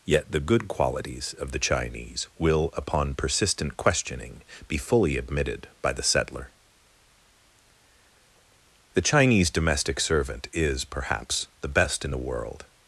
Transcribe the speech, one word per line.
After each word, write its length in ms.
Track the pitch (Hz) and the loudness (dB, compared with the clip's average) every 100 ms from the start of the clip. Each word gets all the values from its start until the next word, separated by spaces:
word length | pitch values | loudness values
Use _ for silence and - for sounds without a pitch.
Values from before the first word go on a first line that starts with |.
Yet 260 | - 76 - | 2 0 2
the 80 | 80 | -2
good 280 | 71 113 98 | 2 2 2
qualities 640 | - 65 64 - 62 - - | 0 0 0 -8 -8 -10 -8
of 120 | 67 | -6
the 80 | - | -4
Chinese 680 | - 67 60 58 58 - - - | 0 0 -2 -8 -10 -8 -10 0
will, 320 | 80 78 80 | 2 2 0
upon 400 | - - 80 71 | -4 -2 0 0
persistent 640 | 67 67 - 104 - 73 - | -2 -2 0 0 0 -4 0
questioning, 640 | - 92 - 60 58 - - - - | 2 2 -4 -10 -10 -16 -18 -20 -6
be 100 | 78 | -4
fully 400 | - 120 85 64 | 2 4 4 0
admitted 500 | 58 71 67 - - _ | -2 -2 -2 -4 -12 _
by 120 | 67 | -4
the 100 | 65 | 0
settler. 480 | - - - 62 62 _ _ _ _ _ _ _ _ _ _ _ _ _ _ _ _ _ _ _ _ _ _ _ _ | 2 2 0 -8 -12 _ _ _ _ _ _ _ _ _ _ _ _ _ _ _ _ _ _ _ _ _ _ _ _
The 80 | - | 0
Chinese 480 | - 151 131 107 87 | 4 6 6 6 4
domestic 500 | - 80 71 - - | 4 2 2 0 -2
servant 480 | - 80 65 57 - | 2 2 0 -6 -6
is, 320 | 85 78 65 | 0 0 0
perhaps, 640 | - 69 - 53 - - - _ | -4 -6 -4 -4 -2 -4 -4 _
the 80 | - | 0
best 340 | 69 92 - | 2 2 0
in 100 | 71 | -2
the 60 | 65 | -4
world. 480 | 62 62 55 - - _ | -4 -4 -6 -12 -18 _